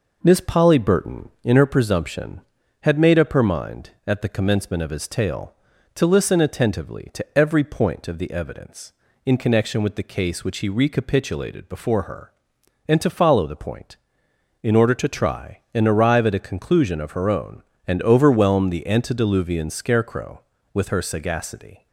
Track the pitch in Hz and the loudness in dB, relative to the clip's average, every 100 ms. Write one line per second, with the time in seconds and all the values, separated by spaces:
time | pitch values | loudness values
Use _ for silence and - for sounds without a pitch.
0 | _ _ 170 180 - 170 170 147 104 90 | _ _ 4 4 2 2 4 4 2 0
1 | - 62 - _ 117 127 139 139 107 90 | -2 -14 -16 _ 2 4 4 2 0 -2
2 | 78 - 53 87 _ _ _ _ 151 147 | -2 -10 -12 -16 _ _ _ _ -2 4
3 | 165 165 151 143 110 80 53 58 - _ | 4 4 4 2 2 0 -6 -14 -18 _
4 | - 104 104 - 98 101 - 85 78 76 | -6 -4 -4 -2 0 0 -2 -6 -4 -8
5 | - - 101 64 - _ _ _ _ - | -8 -4 -4 -4 -12 _ _ _ _ -2
6 | 165 196 - 180 151 - 117 87 65 55 | 2 4 4 2 0 0 -2 -2 -10 -14
7 | - - - 143 151 160 139 - 104 - | -14 -12 -2 0 2 0 -2 -2 -2 -2
8 | - 85 90 87 71 - - - - _ | -10 -8 -8 -8 -8 -12 -18 -20 -20 _
9 | _ _ - 127 139 113 - 113 104 - | _ _ -2 0 2 0 0 -4 -4 -6
10 | - - 90 85 95 - 104 104 143 131 | -8 -4 -4 -4 -8 -6 -6 -2 -2 -2
11 | - 139 - 76 60 - - 85 - 110 | -2 -4 -2 -8 -8 -12 -14 -10 -4 -4
12 | - - - _ _ _ _ _ - 156 | -4 -14 -18 _ _ _ _ _ 0 0
13 | 180 - 170 123 73 76 - 55 - - | 0 0 2 4 0 -8 -12 -14 -18 -20
14 | _ _ _ _ _ _ 117 110 117 127 | _ _ _ _ _ _ 2 4 4 2
15 | - - 95 60 - - _ 117 110 107 | -4 -2 -4 -4 -12 -20 _ 0 2 4
16 | 113 120 113 95 - 95 - 175 110 80 | 4 4 2 -2 -6 -12 0 0 0 -4
17 | 76 90 98 95 52 50 _ _ - 90 | -6 -4 -2 -2 -4 -18 _ _ -4 -2
18 | 104 123 147 113 98 98 95 87 - 110 | 4 6 6 6 4 2 0 -4 -2 -2
19 | - 123 110 95 87 85 78 - - 120 | -2 -2 0 0 0 -4 -4 -6 -2 -2
20 | 110 - 50 - _ _ _ 101 95 98 | -2 -10 -12 -18 _ _ _ -4 -2 -4
21 | - 85 87 82 - - - 95 _ | -4 -8 -6 -6 -8 -16 -20 -20 _